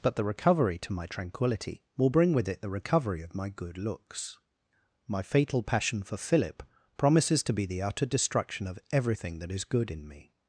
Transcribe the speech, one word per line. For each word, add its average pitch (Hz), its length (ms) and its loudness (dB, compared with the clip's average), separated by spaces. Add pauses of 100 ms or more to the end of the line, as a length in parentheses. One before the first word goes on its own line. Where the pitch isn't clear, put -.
But 127 140 0
the 110 80 0
recovery 107 560 4
to - 140 -6
my 85 120 -4
tranquillity 104 760 -4 (140)
will 131 120 4
bring 165 260 6
with 110 140 2
it 95 140 -4
the 104 80 -6
recovery 98 520 0
of 82 120 -12
my 98 160 -4
good 87 280 -10
looks. - 600 -8 (680)
My 98 140 -2
fatal 143 400 2
passion 104 420 0
for - 140 -6
Philip - 460 0 (320)
promises 156 480 4
to 120 100 0
be 101 120 0
the 92 160 -4
utter 101 240 -2
destruction - 600 -2
of 92 120 -8 (120)
everything 110 480 0
that 87 120 -6
is 98 120 -4
good 117 280 0
in 76 160 -8
me. 73 240 -18 (160)